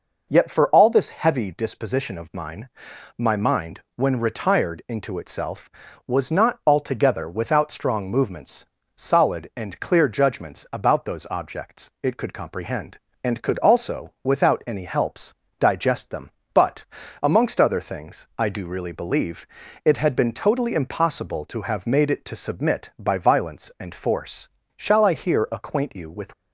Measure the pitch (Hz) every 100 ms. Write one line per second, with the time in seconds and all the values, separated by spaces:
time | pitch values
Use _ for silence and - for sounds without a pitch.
0 | _ _ _ 151 170 - 147 160 220 226
1 | - - 165 139 101 87 110 - 104 127
2 | - 87 82 92 78 87 131 - - -
3 | - - 117 107 113 127 82 - _ -
4 | 135 123 113 - 185 190 90 85 - 113
5 | - 90 - - 78 95 - - - -
6 | - 131 131 165 233 - - 147 - 117
7 | 135 98 80 95 113 147 151 - 131 110
8 | 95 117 117 85 69 - - _ _ -
9 | - 170 135 85 - - 104 - - 175
10 | 139 107 139 - 80 73 - 110 123 143
11 | - 85 - 90 80 87 - - - _
12 | 131 - 113 - 82 95 90 123 78 -
13 | _ _ 123 120 - - 175 233 - 73
14 | 82 _ 131 139 165 127 - 101 90 151
15 | 87 - - _ _ _ 117 92 127 123
16 | - 82 69 _ _ - 127 - - -
17 | - - 143 190 240 - 131 95 - 82
18 | 78 - - - 107 98 87 92 87 80
19 | 87 147 92 80 - - - - 156 143
20 | 151 127 120 - 208 226 240 185 131 -
21 | 165 - 92 80 76 113 98 107 117 139
22 | 143 135 - 117 - 92 156 - - -
23 | 104 95 120 139 85 78 - _ 92 -
24 | 127 95 71 - - _ _ _ - 214
25 | 208 156 185 135 110 110 - 147 143 95
26 | 80 92 98 - _